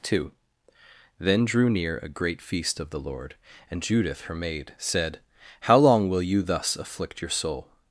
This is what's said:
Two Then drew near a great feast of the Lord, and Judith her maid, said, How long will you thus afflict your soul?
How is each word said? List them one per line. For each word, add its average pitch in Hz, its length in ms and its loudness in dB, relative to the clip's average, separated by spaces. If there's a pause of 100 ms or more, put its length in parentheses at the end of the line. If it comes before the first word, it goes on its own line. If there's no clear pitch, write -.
Two 76 300 -2 (880)
Then 98 260 2
drew 120 240 2
near 85 300 -2
a 78 100 -10
great 85 320 -4
feast - 380 -4
of 78 100 -8
the 76 100 -6
Lord, 67 360 -8 (340)
and 87 140 -6
Judith 104 380 0
her - 140 -10
maid, 82 420 -6
said, 82 420 -2 (420)
How 117 160 6
long 120 320 6
will 92 140 2
you 95 180 2
thus 87 340 -2
afflict - 460 -10
your 85 80 -6
soul? - 420 -6 (200)